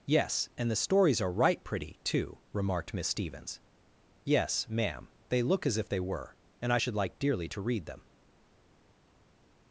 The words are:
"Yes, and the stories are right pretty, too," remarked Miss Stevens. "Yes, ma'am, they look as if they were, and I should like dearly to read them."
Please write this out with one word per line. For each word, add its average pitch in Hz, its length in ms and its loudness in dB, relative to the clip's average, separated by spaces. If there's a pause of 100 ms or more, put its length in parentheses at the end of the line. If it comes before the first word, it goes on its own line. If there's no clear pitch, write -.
"Yes, - 500 0
and 120 140 0
the 110 40 0
stories 170 460 4
are 92 100 0
right 127 320 2
pretty, 82 400 -6
too," - 380 -2 (120)
remarked 98 380 0
Miss 87 160 -2
Stevens. 73 540 -6 (640)
"Yes, 139 420 0
ma'am, 90 440 -2 (200)
they 127 120 2
look 156 240 2
as 107 100 2
if 110 120 -2
they 98 120 0
were, 92 380 -4 (240)
and 123 100 2
I 120 60 4
should 120 200 0
like 98 220 0
dearly 117 300 0
to - 140 -6
read 101 240 -2
them." 67 160 -10 (1700)